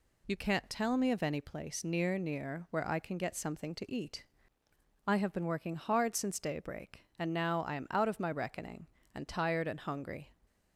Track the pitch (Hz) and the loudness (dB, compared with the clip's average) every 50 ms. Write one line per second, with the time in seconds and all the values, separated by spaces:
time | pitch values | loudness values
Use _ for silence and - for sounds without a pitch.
0 | _ _ _ _ - - 196 - - 214 196 185 - - - - 214 226 247 254 | _ _ _ _ -4 -4 -4 -2 2 2 2 2 0 -4 -4 0 2 2 4 4
1 | 254 254 247 185 - 147 147 143 - - - 151 151 147 - - - 165 170 170 | 4 4 4 4 2 2 2 0 -2 -4 -8 -8 -6 -6 -6 -4 -2 0 2 2
2 | 175 180 185 196 185 160 147 139 139 135 143 165 175 _ - 160 - - 160 165 | 4 2 2 0 0 -2 -2 -2 -2 -4 -6 -6 -6 _ -2 0 2 2 0 0
3 | - - 190 175 180 165 - - - 160 151 - - 160 170 - - - 254 240 | 0 -2 -4 -2 -2 -2 -2 -2 -2 -2 -2 -2 -4 -6 -6 -6 -6 -4 -2 -4
4 | 156 147 - - - _ _ _ _ _ _ _ _ _ _ _ _ _ _ _ | -4 -4 -8 -14 -16 _ _ _ _ _ _ _ _ _ _ _ _ _ _ _
5 | _ 202 202 202 202 190 - 185 170 165 165 160 - 170 165 160 - - 214 233 | _ 4 4 4 4 2 2 0 2 2 0 0 0 -4 -4 -4 0 4 4 4
6 | 233 226 214 - - 202 185 - - 156 147 156 - - - - - _ - - | 4 4 2 0 -2 0 -2 -2 -4 -4 -4 -4 -6 -6 -8 -8 -10 _ -18 -20
7 | - _ _ - 170 165 165 165 170 170 170 170 - - 147 139 - - - 196 | -20 _ _ -4 -2 0 2 2 2 2 2 2 0 0 -4 -4 -4 0 2 4
8 | 220 220 202 - 185 165 151 147 123 - - - - - - - 165 - _ _ | 4 4 2 0 -2 -2 0 -2 -2 -4 -4 -8 -10 -8 -10 -12 -14 -18 _ _
9 | _ _ - - 143 - - 185 165 165 165 165 160 160 - 151 - 160 143 143 | _ _ -10 -10 -10 -6 -2 0 2 2 2 2 2 0 -2 -4 -4 -4 -4 -4
10 | 139 - - - 147 - - _ _ _ _ _ _ _ _ | -6 -8 -8 -10 -10 -16 -20 _ _ _ _ _ _ _ _